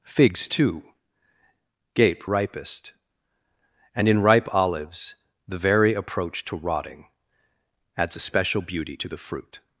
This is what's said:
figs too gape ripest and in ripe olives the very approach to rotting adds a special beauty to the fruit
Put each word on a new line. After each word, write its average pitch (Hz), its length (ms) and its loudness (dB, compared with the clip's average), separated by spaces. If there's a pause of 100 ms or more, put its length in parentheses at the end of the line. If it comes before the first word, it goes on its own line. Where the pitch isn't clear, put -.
figs - 440 2
too 87 360 -2 (1080)
gape 101 320 2
ripest 98 680 -4 (1040)
and 104 120 2
in 107 140 4
ripe 110 320 4
olives 85 640 -2 (320)
the 92 100 -8
very 107 360 4
approach 92 520 -6
to - 100 -8
rotting 78 520 -6 (880)
adds 87 180 -2
a 85 40 -10
special 95 420 -2
beauty 82 340 -8
to - 140 -10
the 78 80 -10
fruit - 440 -14 (200)